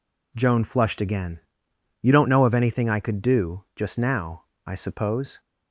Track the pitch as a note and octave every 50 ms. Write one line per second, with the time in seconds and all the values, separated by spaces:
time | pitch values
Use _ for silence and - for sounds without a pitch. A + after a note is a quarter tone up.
0 | _ _ _ _ _ _ _ A#2 B2+ B2+ A#2+ A#2 A2 - - B2+ A2+ G#2+ - -
1 | G#2 F#2 G#2+ G2 F#2 E2+ E2+ E2 _ _ _ _ _ _ _ _ _ _ _ _
2 | - A#2+ C#3 D3 C#3+ A2+ C3 C3+ C3+ A#2+ A2 A#2+ B2 A#2+ - - A#2+ A2+ G#2+ G#2
3 | - - G#2+ G2+ - B2 C3 A#2 F#2 E2 F2 G2 _ _ _ - G#2+ G2 - A#2+
4 | A#2+ B2+ C3+ G#2+ E2+ E2 E2 - _ _ _ _ _ - F#2 F#2 - G2 - -
5 | A2 G#2 A2 B2+ C#3 - - - _ _ _ _ _ _